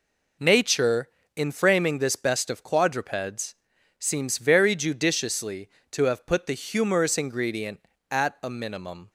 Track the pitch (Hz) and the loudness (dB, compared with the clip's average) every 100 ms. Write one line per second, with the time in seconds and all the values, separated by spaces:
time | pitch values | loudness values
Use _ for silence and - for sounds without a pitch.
0 | _ _ _ _ 147 220 - - 120 117 | _ _ _ _ 4 4 4 2 2 2
1 | 131 _ _ - 147 - 185 185 170 143 | -2 _ _ -4 -4 2 4 4 2 0
2 | 131 - 131 127 - 117 - 156 180 131 | -2 0 0 0 -4 -8 -2 0 2 -2
3 | - 101 98 107 - - _ _ _ _ | -6 -6 -6 -8 -10 -14 _ _ _ _
4 | - 151 131 - 120 170 196 190 151 131 | -6 -4 -4 -2 4 6 6 2 -4 0
5 | 160 - 120 - 110 98 98 _ _ - | 0 0 -4 -6 -6 -10 -12 _ _ 0
6 | 135 120 - 175 - 135 - 214 214 180 | 0 0 -2 -2 -2 -8 -4 -2 2 2
7 | 160 - 143 120 120 110 107 101 _ _ | 2 -2 -4 -4 -4 -4 -8 -10 _ _
8 | _ 135 143 - 127 120 113 101 90 87 | _ -2 -2 -4 -10 -8 -8 -10 -12 -14
9 | 98 | -16